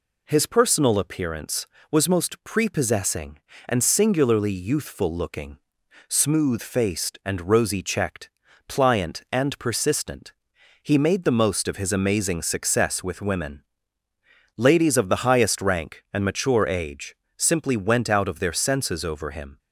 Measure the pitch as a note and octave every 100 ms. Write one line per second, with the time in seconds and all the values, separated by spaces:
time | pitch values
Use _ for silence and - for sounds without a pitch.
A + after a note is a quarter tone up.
0 | _ _ _ D3+ - A#3+ A#3+ - C3+ G2+
1 | F2+ - E2+ D#2+ D#2 - - _ _ D3+
2 | D3+ F3+ - - - G#3+ A3+ - A2+ A2
3 | F#2+ F2+ D2 D2 _ - - B2 - -
4 | A3 E3+ B2+ A2 G#2 F#2+ F2+ D3 - -
5 | F2+ E2+ D#2+ - D2 C#2+ _ _ _ -
6 | _ - C#3 D#3 D3 A2+ - C3 A2 E2
7 | - - G2 F#2+ E2+ A2+ A2 G2 - -
8 | F2 - - _ _ _ - - C3 A2+
9 | D#2+ - _ B2+ C#3 - B2 G#2+ D3 D3
10 | - C2+ - _ _ _ _ _ - C#3+
11 | D3+ F#3+ E3+ A#2 A2 - - - F#2+ G2
12 | G2 G#2+ G2 E2+ - F2 - A#2+ F2 -
13 | F#2 - G2+ F#2+ D2 C#2+ _ _ _ _
14 | _ _ _ _ _ - B2 E3 E3 B2
15 | F#2+ G2+ B2 B2+ G#2 - F#2+ F2+ D#2 -
16 | _ G#2 G2 - C#3 A#2+ D#2 F2+ D#2 C#2+
17 | - _ _ _ - E3 C3+ A#2+ F#2+ A#2+
18 | A2 G#2 G2 E2 F2+ E2 - C3+ - E2
19 | E2 D2+ D2+ D2+ C#2+ C2+ _